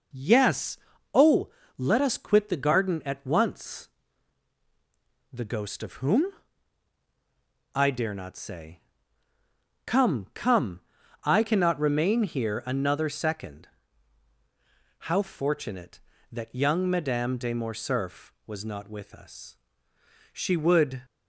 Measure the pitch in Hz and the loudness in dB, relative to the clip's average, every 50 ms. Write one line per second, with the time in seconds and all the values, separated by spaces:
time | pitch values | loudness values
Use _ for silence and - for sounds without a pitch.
0 | _ _ - 131 135 156 220 262 262 202 139 - - - - _ _ _ _ _ | _ _ -12 -8 4 6 6 6 6 4 2 0 -6 -10 -12 _ _ _ _ _
1 | _ _ - 247 294 320 277 156 104 - _ _ _ _ _ - 127 131 202 262 | _ _ 6 6 8 8 6 4 0 -4 _ _ _ _ _ -4 0 2 2 2
2 | 285 254 - - - - 208 208 208 - 180 143 123 175 - 185 190 190 170 156 | 2 0 -2 -4 0 4 4 4 4 2 -6 -2 2 2 2 4 2 2 -2 -2
3 | - 139 139 - _ 127 143 190 226 175 - - - - - - - _ _ _ | -4 -6 -8 -6 _ 0 2 2 2 2 -2 -8 -16 -16 -16 -16 -18 _ _ _
4 | _ _ _ _ _ _ _ _ _ _ _ _ _ _ _ _ _ _ _ _ | _ _ _ _ _ _ _ _ _ _ _ _ _ _ _ _ _ _ _ _
5 | _ _ _ _ _ _ - 117 120 104 - 107 104 - - - 113 95 - - | _ _ _ _ _ _ -10 -10 -6 -6 -4 -6 -6 -6 -8 -10 -10 -12 -8 -4
6 | 127 135 185 269 339 392 392 - _ _ _ _ _ _ _ _ _ _ _ _ | 0 2 2 2 2 0 -4 -12 _ _ _ _ _ _ _ _ _ _ _ _
7 | _ _ _ _ _ _ _ _ _ _ _ _ _ _ _ 135 139 143 135 123 | _ _ _ _ _ _ _ _ _ _ _ _ _ _ _ 0 0 0 0 0
8 | 117 107 101 98 92 92 - - - - 95 85 80 80 82 _ _ _ _ _ | -4 -4 -4 -6 -8 -10 -12 -14 -14 -12 -12 -12 -12 -16 -18 _ _ _ _ _
9 | _ _ _ _ _ _ _ _ _ _ _ _ _ _ _ _ _ - - 262 | _ _ _ _ _ _ _ _ _ _ _ _ _ _ _ _ _ 0 2 2
10 | 262 220 147 110 95 - _ - - 240 247 208 139 98 87 87 _ _ _ _ | 4 4 2 0 -4 -8 _ -4 0 2 2 2 2 -2 -6 -10 _ _ _ _
11 | _ _ - _ - 147 160 202 233 - 226 196 180 170 156 135 147 147 147 151 | _ _ -20 _ 0 2 2 2 2 2 2 2 2 2 0 0 0 0 2 2
12 | 160 190 220 240 220 170 - 139 117 107 104 120 - 127 131 135 139 143 147 147 | 2 2 2 0 -2 -2 -2 -2 -2 -2 -2 -4 -4 -4 -4 0 0 0 0 0
13 | 156 147 - - - 160 160 - - 117 71 76 85 _ _ _ _ _ _ _ | -2 -6 -4 -4 -4 -4 -4 -4 -10 -14 -14 -16 -20 _ _ _ _ _ _ _
14 | _ _ _ _ _ _ _ _ _ _ _ _ _ _ _ _ _ _ _ _ | _ _ _ _ _ _ _ _ _ _ _ _ _ _ _ _ _ _ _ _
15 | - - 165 190 202 - - - 139 143 151 143 - 117 98 92 87 - - - | -6 -2 -2 -2 -2 -4 -8 -4 -2 -2 -2 -2 -6 -8 -8 -8 -12 -14 -20 -20
16 | _ _ _ _ _ _ 117 117 113 _ - 123 139 143 156 180 185 185 180 180 | _ _ _ _ _ _ -8 -8 -8 _ -4 0 0 2 2 2 0 0 0 0
17 | 156 135 123 120 120 123 127 123 127 120 117 120 113 113 110 - - - 135 117 | 0 -2 -2 -2 -2 -2 -4 -4 -4 -4 -2 -2 -4 -4 -6 -8 -4 -2 -2 -2
18 | 95 87 - - - - _ _ _ - 107 95 104 110 107 101 104 113 107 104 | -2 -4 -8 -16 -20 -20 _ _ _ -10 -10 -8 -6 -6 -8 -8 -8 -10 -12 -12
19 | 95 _ - - 85 - - - - - _ _ _ _ _ _ _ _ _ _ | -12 _ -18 -20 -20 -20 -20 -20 -20 -20 _ _ _ _ _ _ _ _ _ _
20 | _ _ _ _ _ _ _ - - - 180 160 147 170 180 170 151 135 131 127 | _ _ _ _ _ _ _ -8 -2 -2 -2 2 2 4 4 4 4 2 -2 -12
21 | - _ _ _ _ | -14 _ _ _ _